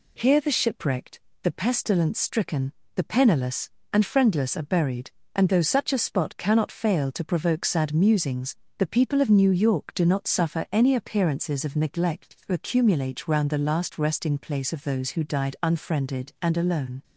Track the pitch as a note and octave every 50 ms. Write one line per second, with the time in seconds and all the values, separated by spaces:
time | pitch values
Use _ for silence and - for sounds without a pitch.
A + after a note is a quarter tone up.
0 | _ _ _ - - B3+ C#4+ D4+ - D4+ C4 - - A#3 - _ - D3 C3 B2+
1 | - - - - _ - - _ - E3+ - - F3 A#3 B3 - - - G3 F3
2 | E3 D#3 - - - - - A#3 G3 - D#3+ C3+ C3+ C#3 _ - - - _ -
3 | F3 _ - A#3+ C4+ A#3 E3 C3+ B2+ B2+ - - - - - - - _ - G#3
4 | G3+ - - C#4 C4 A3+ E3 D3+ C3 C3 - E3 D3 _ F#3 F3 D3+ C3+ B2 A#2+
5 | B2+ - _ - - - _ - F#3+ F3 G3 F3 D#3+ - - C4+ - - C#4 A#3+
6 | - - _ F#3+ D#3+ - - - - F#3 A3 A3+ G#3+ - - - - A3 G3 D#3
7 | C#3 C3+ - - E3 - F3 E3 D3+ E3+ D#3+ D#3+ - - - E3 D#3 D3 D3 D#3+
8 | F#3+ G#3+ A3+ F#3+ - C#3 B2+ B2+ B2+ - - - - - _ - G3 - - A#3+
9 | C4 - C#4+ C#4 C#4+ A3 G#3 G3 G3 G3 F#3+ F3 G#3 A3+ G#3 D3 - - _ -
10 | E3+ F3 F#3 G3 _ - - - E3+ D#3 - E3 - _ - A3 A#3+ C4+ C4+ A#3
11 | _ - - G#3+ F#3+ D#3+ C#3 B2+ - - D3 C3+ - D3 C#3+ D3+ D#3 D3+ - E3+
12 | F3 F3 D#3 - - _ - _ _ - F#3 E3 - - - B3 B3 A3 F3+ C#3+
13 | C3+ C3 B2+ - - - D#3 D3+ D3 C#3+ D3 C#3+ D3 D3+ D3+ E3+ F3 - - -
14 | D3+ D3+ D#3 - - D#3 D3 C#3 - - D3 C3+ C3+ - E3 C#3+ - C#3+ C3+ C3
15 | C3 - - E3+ D3+ - D3+ C#3 C3+ C3+ - _ - D#3+ E3+ D#3 - - E3 D3
16 | C#3 B2+ C#3 B2+ B2+ - _ _ - E3 D#3+ E3+ E3+ F3+ F3 D#3 C3+ B2+ B2+ C3+
17 | _ _ _